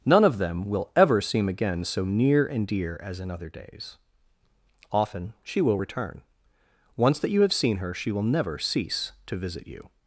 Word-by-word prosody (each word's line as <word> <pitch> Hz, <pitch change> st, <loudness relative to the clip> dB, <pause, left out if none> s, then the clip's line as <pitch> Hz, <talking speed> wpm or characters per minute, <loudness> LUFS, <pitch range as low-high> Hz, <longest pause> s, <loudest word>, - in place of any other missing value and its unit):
None 200 Hz, +6 st, +7 dB
of 140 Hz, -, +5 dB
them 85 Hz, -1 st, -3 dB
will 100 Hz, 0 st, -4 dB
ever 175 Hz, -, +7 dB
seem 100 Hz, 0 st, 0 dB
again 95 Hz, -2 st, -2 dB
so 95 Hz, -, -2 dB
near 135 Hz, +9 st, +3 dB
and 115 Hz, -7 st, -3 dB
dear 90 Hz, -4 st, -4 dB
as 95 Hz, -2 st, -9 dB
in 95 Hz, 0 st, -8 dB
other 85 Hz, -2 st, -10 dB
days. -, -, -14 dB, 0.9 s
Often 105 Hz, -1 st, -2 dB
she -, -, -3 dB
will 105 Hz, -, +3 dB
return. 95 Hz, -2 st, -6 dB, 0.7 s
Once 135 Hz, +6 st, +3 dB
that -, -, -1 dB
you 205 Hz, 0 st, +3 dB
have 200 Hz, -1 st, +5 dB
seen 115 Hz, -9 st, +1 dB
her 90 Hz, -1 st, -6 dB
she 110 Hz, -, -4 dB
will 100 Hz, 0 st, -2 dB
never 85 Hz, -, 0 dB
cease -, -, -2 dB
to -, -, -7 dB
visit 90 Hz, -1 st, -8 dB
you. -, -, -16 dB
100 Hz, 190 wpm, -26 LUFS, 90-120 Hz, 0.9 s, None